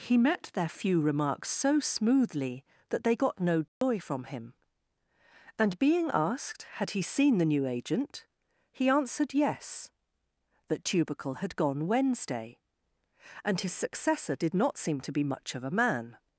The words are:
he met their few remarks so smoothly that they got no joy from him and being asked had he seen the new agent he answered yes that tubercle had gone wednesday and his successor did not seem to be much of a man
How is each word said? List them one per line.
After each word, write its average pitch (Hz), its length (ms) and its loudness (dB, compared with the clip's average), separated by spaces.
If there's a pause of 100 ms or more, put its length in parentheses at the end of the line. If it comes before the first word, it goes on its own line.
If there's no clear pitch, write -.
he 247 160 2
met 262 380 2
their 175 120 0
few 180 320 0
remarks 147 520 0
so 294 280 2
smoothly 190 840 0 (240)
that - 140 -4
they 233 120 2
got - 240 -2
no 175 220 2
joy 240 380 -2
from 135 260 -6
him 117 300 -12 (1040)
and 208 200 2
being 330 360 4
asked 170 480 -2 (140)
had - 160 -2
he 196 100 -2
seen 269 340 4
the 165 160 4
new 139 140 2
agent 147 600 -4 (460)
he 254 160 0
answered 277 460 0
yes - 580 -2 (760)
that - 160 -2
tubercle 147 540 0
had 185 180 -2
gone 147 280 2
wednesday 202 760 -2 (840)
and 202 160 0
his 185 140 -4
successor - 600 -2
did 165 180 0
not 190 240 0
seem 147 240 -4
to 151 100 -8
be 143 100 0
much 139 320 -4
of 127 120 -8
a 160 120 -2
man 123 380 -2 (220)